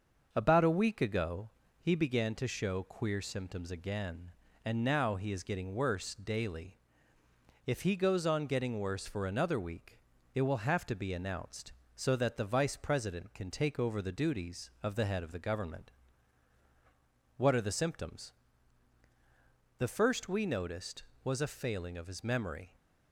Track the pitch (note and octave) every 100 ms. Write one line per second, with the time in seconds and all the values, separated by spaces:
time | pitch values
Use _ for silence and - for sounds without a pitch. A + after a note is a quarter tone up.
0 | _ _ _ - A2 E3 E3 E3+ A3 -
1 | A2+ G2 E2 F2 A2 _ _ _ E3 E3+
2 | D3+ B2 A2 A2 B2+ - G#2 F#2 F#2 -
3 | A2 G2+ - G#2 F#2 F#2 F2 F2 G2 G#2
4 | F#2+ E2 F2 - _ _ A2+ A2+ A#2+ D3
5 | A#2+ F#2+ G#2 F#2+ - G2 F#2 G2+ C#3 F#2+
6 | - - G2 A2 A2+ D#2+ F2 - _ _
7 | _ _ _ _ - _ - B2 F3 G3
8 | F#3+ F#3 E3 D#3 C#3+ C3 B2 A2 G2 F#2+
9 | - G#2 F#2+ G#2 E3+ C3+ F2 E2 - -
10 | _ _ _ C#3 C3 C3+ A#2 F3 - G2+
11 | G2 F2 F#2+ F2+ - - - - _ -
12 | - B2+ A#2 - G#2 B2+ C#3+ - - C#3+
13 | G#2+ F2 F2 - F#2+ - D3 C3+ A#2+ G#2+
14 | F#2+ F2+ D#3+ A#2 F2 F2 - - G#2 G2
15 | G2+ F#2+ D#2+ E2+ G#2+ G#2+ F2 E2+ - _
16 | - _ _ _ _ _ _ _ _ _
17 | _ _ _ - C3 B2 G#2 - E3 -
18 | D#2+ - - _ _ _ _ _ _ _
19 | _ _ _ _ _ _ _ _ B2 -
20 | A#3 A#3 - G3 G3+ G#2+ F2 E2+ - -
21 | - - B2+ B2+ D3 - B2+ G2+ F2 F2
22 | F2 F2+ A2+ B2 F#2+ D2 - _ _ _
23 | _